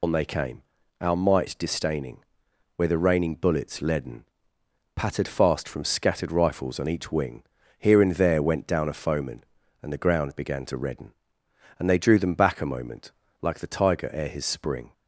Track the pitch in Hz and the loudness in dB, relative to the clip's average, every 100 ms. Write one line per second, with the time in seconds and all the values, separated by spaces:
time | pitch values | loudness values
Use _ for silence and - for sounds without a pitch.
0 | 85 80 73 80 67 55 _ _ _ _ | 0 0 -2 -4 -4 -8 _ _ _ _
1 | 87 87 95 95 67 - 85 - 78 76 | -2 0 4 2 2 -8 -6 -4 -2 -4
2 | 65 55 _ _ _ _ _ - 85 82 | -6 -14 _ _ _ _ _ -2 0 4
3 | 90 90 85 78 90 76 - - 78 78 | 4 2 0 0 2 2 -4 -6 -2 -2
4 | 64 58 _ _ _ _ _ _ _ - | -4 -16 _ _ _ _ _ _ _ -6
5 | 107 - 95 - 95 78 - 78 71 - | -4 -2 -4 4 4 4 -4 -8 -6 -2
6 | 95 - 82 82 82 - 65 64 71 82 | -2 -2 -2 2 2 0 -10 -6 -4 -4
7 | - 80 65 58 _ _ _ _ 104 104 | -2 -4 -4 -10 _ _ _ _ 6 6
8 | 95 87 92 78 73 80 - 82 76 73 | 6 4 4 4 2 -2 -2 -2 -2 -4
9 | - 76 67 58 _ _ _ _ 73 71 | -2 -2 -4 -12 _ _ _ _ -10 -2
10 | 90 85 71 - 71 69 64 65 67 60 | 0 0 -2 -6 -6 -6 -6 -6 -6 -8
11 | 52 _ _ _ _ _ - _ 90 92 | -16 _ _ _ _ _ -20 _ 2 4
12 | 113 107 92 82 95 - 73 64 60 58 | 6 6 4 4 2 2 -6 -6 -8 -12
13 | - _ _ _ 85 80 - - 98 87 | -16 _ _ _ -4 -4 -10 2 2 2
14 | 65 71 73 69 - - 76 64 57 _ | -4 -6 -6 -6 -8 -6 -6 -6 -8 _